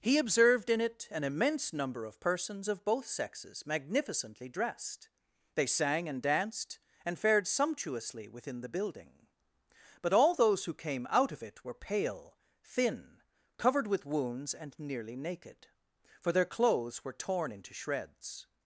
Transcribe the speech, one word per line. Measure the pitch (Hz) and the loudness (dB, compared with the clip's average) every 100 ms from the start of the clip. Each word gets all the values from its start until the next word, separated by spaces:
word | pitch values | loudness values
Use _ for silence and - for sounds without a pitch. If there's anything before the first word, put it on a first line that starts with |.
He | 220 294 | 4 2
observed | 240 226 233 247 220 | 4 6 6 6 2
in | 226 | 0
it | 226 226 - | 0 -4 -8
an | 165 | -4
immense | 139 147 262 311 - | -2 2 0 0 -4
number | 147 135 120 | -4 -4 -4
of | 110 - | -8 -2
persons | 175 180 - 202 196 | 0 0 -4 -6 -4
of | 196 | -2
both | - 247 | 0 0
sexes | - - 110 - - - 147 | -2 -4 -4 -6 -14 -14 -4
magnificently | 151 139 240 294 165 110 107 127 | -4 0 -2 0 -6 -6 -12 -10
dressed: | 139 226 - - - - _ _ _ _ | -4 -4 -4 -12 -14 -20 _ _ _ _
they | - 131 | -2 0
sang | - 147 156 170 | 0 0 0 -2
and | 131 | -2
danced, | 143 151 208 - - - _ _ | 2 2 0 -6 -10 -12 _ _
and | 170 175 | -8 0
fared | 214 214 | 4 4
sumptuously | 185 - 302 311 - 120 - 117 104 | 2 0 0 0 -4 -6 -6 -10 -12
within | 113 135 123 | -10 -10 -8
the | 123 | -6
building; | 165 208 101 78 69 _ _ _ _ _ _ - - | -4 -4 -8 -18 _ _ _ _ _ _ _ -20 -4
but | 175 | 4
all | 196 294 | 6 6
those | - 226 196 | 6 4 4
who | - | 0
came | 151 160 135 123 | -6 -4 -4 2
out | 214 269 | 2 2
of | 156 | -2
it | 107 - | -10 -10
were | 127 | -12
pale, | - - 208 147 95 73 _ _ _ | -10 -4 0 0 -4 -14 _ _ _
thin, | _ - 247 120 69 - _ _ _ - | _ 0 2 0 -10 -20 _ _ _ 0
covered | 247 277 | 2 2
with | 214 196 143 | 0 -2 0
wounds, | 151 123 123 143 | -2 0 -4 -8
and | 143 151 - | -10 -12 -10
nearly | 147 127 110 | -6 -6 -6
naked, | 127 156 175 - - - _ _ _ _ - | -8 -8 -8 -12 -20 -20 _ _ _ _ -4
for | 170 | 2
their | 175 180 | 2 2
clothes | - 240 151 120 - | 2 4 4 0 -8
were | 135 | -10
torn | - - 185 147 | -8 -4 -2 -2
into | 101 - | -8 -14
shreds. | 101 - 139 82 _ - - - _ | -10 -2 -2 -4 _ -14 -14 -18 _